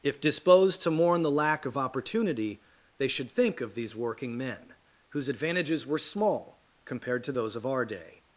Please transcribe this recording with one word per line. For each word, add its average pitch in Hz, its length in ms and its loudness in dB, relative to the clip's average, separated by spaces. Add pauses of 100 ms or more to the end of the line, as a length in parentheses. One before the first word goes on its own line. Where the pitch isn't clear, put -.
If 143 160 -2
disposed 180 640 6
to 170 100 0
mourn 170 300 4
the 156 100 2
lack 151 340 0
of 127 120 -4
opportunity, 131 800 -2 (380)
they 135 100 0
should 127 220 -4
think 240 320 0
of 107 140 -8
these 113 200 -6
working 117 400 -6
men, 123 380 -8 (360)
whose 139 200 -4
advantages 151 580 -2
were 151 120 -2
small - 640 0 (240)
compared 123 380 -4
to 139 100 -6
those 113 240 -2
of 113 100 -8
our 131 180 -2
day. 92 380 -10 (140)